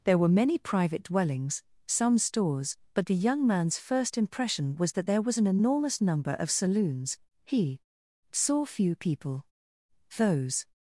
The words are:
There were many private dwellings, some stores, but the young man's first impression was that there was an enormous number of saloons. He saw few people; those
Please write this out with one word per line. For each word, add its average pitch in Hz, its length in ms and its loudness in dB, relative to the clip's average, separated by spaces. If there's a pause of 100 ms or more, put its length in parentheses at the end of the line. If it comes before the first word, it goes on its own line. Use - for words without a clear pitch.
There 185 140 4
were 170 120 4
many 247 280 4
private 175 460 -2
dwellings, 147 580 -2 (240)
some 240 320 2
stores, 147 580 -2 (200)
but 190 100 0
the 202 80 0
young 247 320 0
man's 175 320 2
first 254 400 -2
impression 202 600 -2
was 175 160 -2
that 190 160 -4
there 202 160 0
was 233 160 -2
an 208 100 4
enormous 254 520 2
number 151 380 0
of 160 140 -4
saloons. 180 680 -2 (260)
He 156 360 -2 (520)
saw 294 320 0
few 180 300 0
people; 139 500 -4 (720)
those 143 520 0 (180)